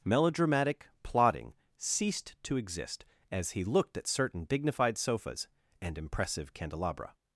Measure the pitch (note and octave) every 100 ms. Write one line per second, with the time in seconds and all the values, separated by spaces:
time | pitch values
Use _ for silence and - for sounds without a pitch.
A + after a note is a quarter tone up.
0 | - B2+ E3 D#3 E3 C#3+ C#3+ D3 - _
1 | - A#2+ A#2+ C#2+ A#1 - _ _ - -
2 | G#3 - - - - C3+ G2+ E2+ A#1 -
3 | - _ _ F#2+ F2 G2+ F#2 E3+ - -
4 | - - C3 F2+ E2 C#3 D3 - B2 A2
5 | - A2+ - B1+ - _ _ _ F2+ D#2
6 | D#2 - G2 - D2 - D#2+ D#2 F2+ -
7 | - _ _